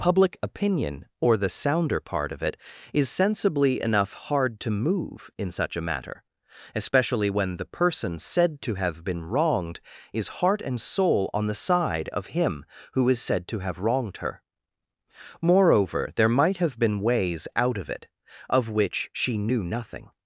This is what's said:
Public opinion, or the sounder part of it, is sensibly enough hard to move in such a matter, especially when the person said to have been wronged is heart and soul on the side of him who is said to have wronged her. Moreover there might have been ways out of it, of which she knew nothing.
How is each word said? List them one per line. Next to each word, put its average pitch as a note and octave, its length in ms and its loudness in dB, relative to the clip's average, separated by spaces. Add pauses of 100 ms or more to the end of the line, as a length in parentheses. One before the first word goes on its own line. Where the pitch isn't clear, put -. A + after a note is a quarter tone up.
Public F3+ 400 4
opinion, G#2 640 -2 (140)
or A#2+ 180 4
the G2 100 0
sounder C#3+ 520 0
part D2 320 -4
of D2 100 -8
it, D#2+ 160 -2 (340)
is C#3+ 160 2
sensibly D#3+ 720 2
enough G#2 340 0
hard C3 480 -2
to A2+ 100 -2
move B2 680 -2
in F#2+ 140 -4
such E2+ 260 -2
a E2+ 40 -2
matter, D#2 420 -6 (500)
especially A2+ 560 0
when F#2+ 280 0
the F2+ 120 -8
person A#2 480 -2
said E3 460 0
to A#2 100 -4
have F2 300 -2
been E2+ 200 -2
wronged G2 560 0 (320)
is - 300 -6
heart G3 180 2
and B2+ 220 -4
soul C#3+ 540 2
on G#2+ 100 0
the G#2 160 -2
side B2 480 0
of - 240 -6
him B2 320 -2 (280)
who B2+ 160 2
is B2+ 120 2
said F2+ 280 -2
to A2 100 -4
have F#2 180 -4
wronged A2 400 -2
her. - 240 -6 (1000)
Moreover C3 760 4
there A2+ 260 4
might F#3 160 2
have C#3+ 220 -2
been G#2+ 220 2
ways G2 540 0
out A#2+ 220 0
of E2+ 100 -6
it, - 200 -8 (420)
of A#2 220 2
which G#2 420 0
she - 240 -2
knew G#2+ 260 0
nothing. F2 460 -6 (160)